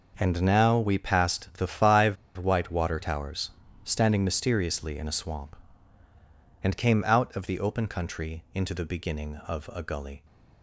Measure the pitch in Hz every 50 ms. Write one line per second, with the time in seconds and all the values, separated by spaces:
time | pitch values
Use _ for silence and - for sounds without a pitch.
0 | _ _ - - 101 92 87 85 92 95 98 107 113 113 117 120 110 101 98 95
1 | - - 98 92 90 - - - - - - - 92 - - - 110 107 107 107
2 | 107 107 98 - - _ _ 92 87 95 95 90 85 - 85 85 82 82 82 78
3 | - 85 76 73 71 73 76 - - - - - - - - - - - - -
4 | 113 110 107 101 98 95 - - - 131 120 104 87 85 - - - 78 73 73
5 | 76 76 - - - 82 78 73 69 69 - - - - - _ - - - _
6 | - _ _ - - _ - - _ - - _ - 95 92 - - 120 113 107
7 | 98 104 110 120 127 - - 101 95 - 95 - 98 104 - - 113 104 - -
8 | 87 85 - - 80 80 80 80 - _ - 95 95 - 87 87 85 78 90 82
9 | - 87 78 76 76 73 76 76 - - 85 78 73 - - 87 78 - 80 73
10 | 69 69 69 - _ _ _ _ _ _ _ _